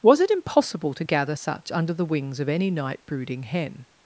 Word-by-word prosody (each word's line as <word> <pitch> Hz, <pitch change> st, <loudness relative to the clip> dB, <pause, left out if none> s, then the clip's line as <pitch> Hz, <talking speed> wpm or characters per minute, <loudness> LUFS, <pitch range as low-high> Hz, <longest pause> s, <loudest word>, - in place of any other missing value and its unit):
Was 260 Hz, +6 st, +10 dB
it 380 Hz, +4 st, +5 dB
impossible 290 Hz, -, +2 dB
to -, -, -4 dB
gather 150 Hz, -2 st, +1 dB
such 150 Hz, +1 st, -5 dB
under 170 Hz, 0 st, 0 dB
the 180 Hz, -, 0 dB
wings 140 Hz, -5 st, -2 dB
of 145 Hz, 0 st, -2 dB
any 180 Hz, +6 st, +2 dB
night 145 Hz, -7 st, -3 dB
brooding 130 Hz, -3 st, -6 dB
hen? 145 Hz, -4 st, -5 dB
155 Hz, 205 wpm, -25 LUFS, 140-175 Hz, -, Was